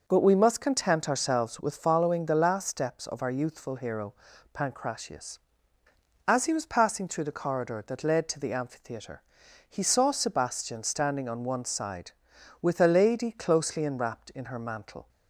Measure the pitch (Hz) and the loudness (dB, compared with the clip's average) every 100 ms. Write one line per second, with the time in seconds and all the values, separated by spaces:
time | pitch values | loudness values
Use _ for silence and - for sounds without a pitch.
0 | _ 185 196 190 226 226 294 262 - 160 | _ 4 6 6 6 4 -2 -2 0 0
1 | 156 135 - 123 113 - 147 - 170 165 | 0 -2 0 0 0 -4 -6 -2 2 4
2 | 175 170 160 156 170 190 - - 127 - | 2 0 2 2 4 0 -4 -4 -6 -6
3 | - - 127 131 156 - - 131 127 110 | -12 -6 -4 -2 -4 -4 -10 -6 -4 -4
4 | 104 _ - - _ - 139 - 127 110 | -6 _ -20 -20 _ -6 -6 -4 -8 -8
5 | - 76 - - _ _ _ _ _ _ | -12 -14 -14 -18 _ _ _ _ _ _
6 | _ _ - 240 285 320 - - 220 - | _ _ 2 2 2 -2 0 2 2 2
7 | 185 - 147 - 143 131 120 113 - 131 | -6 -4 -6 -4 -4 -2 -2 -6 -8 -4
8 | 156 160 160 147 135 123 123 - - 113 | 2 2 0 -6 -4 -4 -6 -12 -14 -12
9 | - 76 _ _ - - _ - 190 - | -12 -18 _ _ -20 -20 _ -4 2 4
10 | 269 277 233 143 123 - - 113 - - | 2 2 -2 0 -2 -4 -8 -6 -6 0
11 | 143 139 127 117 123 131 123 - 104 92 | 0 0 -4 -6 -4 -4 -4 -6 -6 -6
12 | 87 _ _ - - - 175 170 175 175 | -12 _ _ -20 -20 -2 -2 4 6 8
13 | 214 233 233 - - 160 160 - 151 131 | 6 2 -4 -4 2 2 2 -4 -4 -2
14 | 117 113 - 135 123 123 117 110 - - | -4 -6 -14 -12 -10 -8 -6 -8 -10 -18
15 | - _ | -20 _